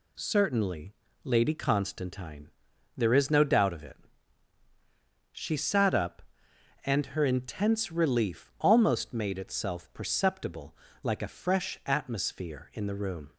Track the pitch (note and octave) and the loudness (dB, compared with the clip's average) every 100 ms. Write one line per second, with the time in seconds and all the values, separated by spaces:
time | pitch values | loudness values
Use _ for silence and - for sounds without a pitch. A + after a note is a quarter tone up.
0 | _ - - G#3 F#3+ B2 G2+ D#2+ F2 _ | _ -12 -2 0 2 2 0 -4 -10 _
1 | _ _ - A#2+ A#2+ D#3 - G#2 G2 - | _ _ 0 2 2 0 2 2 0 -6
2 | F2+ - E2 D2 D2+ _ _ _ _ - | -8 -8 -10 -12 -16 _ _ _ _ 0
3 | A#2 C3 C#3 D3+ C#3+ B2 G2 E2 D2 - | 4 4 4 4 4 4 2 -2 -12 -18
4 | - _ _ _ _ _ _ _ _ _ | -20 _ _ _ _ _ _ _ _ _
5 | _ _ _ - - D3+ - G3+ G3 B2+ | _ _ _ -14 -4 -4 0 2 2 2
6 | F2+ - - _ _ _ _ _ - C#3 | 0 -6 -20 _ _ _ _ _ -2 -2
7 | C#3 D#3 C#3+ C3 B2+ - G#3 A3 - E3 | 0 0 2 2 -2 -2 0 0 -2 0
8 | D#3+ A#2+ G#2 E2 - _ D#3+ A#3 G3 B2 | 2 4 0 -4 -18 _ 4 6 4 2
9 | - A#2+ G#2 F#2 F#2+ - G2+ F2 - - | -2 -4 -2 -4 -6 -6 -4 -6 -8 -10
10 | - - F#3+ F#3 G2+ E2 C#2+ _ - - | -6 0 0 0 -8 -8 -12 _ -20 -6
11 | B2 G#2+ G2 - - F#3+ - - - C#3+ | -4 -2 -4 -6 0 0 -2 -10 -4 -4
12 | - A2 - - E2+ D2 - - G2+ G2+ | -2 -6 -6 -6 -8 -8 -10 -6 -4 -2
13 | G2 F2 D2 | -4 -4 -10